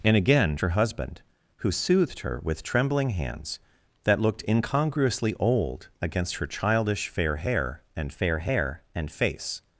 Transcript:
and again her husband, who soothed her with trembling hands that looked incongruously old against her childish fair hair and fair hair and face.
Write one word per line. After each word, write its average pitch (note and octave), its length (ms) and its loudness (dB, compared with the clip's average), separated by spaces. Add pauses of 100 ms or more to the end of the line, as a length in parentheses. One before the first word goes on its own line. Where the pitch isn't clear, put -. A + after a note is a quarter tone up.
and A2 140 6
again G2 420 4
her F2+ 100 0
husband, E2+ 520 -2 (360)
who G2+ 140 0
soothed F3+ 480 0
her B1 220 -6
with D#2+ 200 -4
trembling C3+ 480 0
hands C#2+ 500 -6 (440)
that G#2 160 4
looked A2 280 2
incongruously A#2+ 880 2
old F#2+ 520 0 (120)
against F2 360 -2
her D#2 100 -2
childish G#2+ 640 0
fair D#2 300 -2
hair D#2 460 -4 (140)
and D2 160 -4
fair E2 280 0
hair D#2+ 440 -2 (140)
and D#2 160 -4
face. - 520 -4 (180)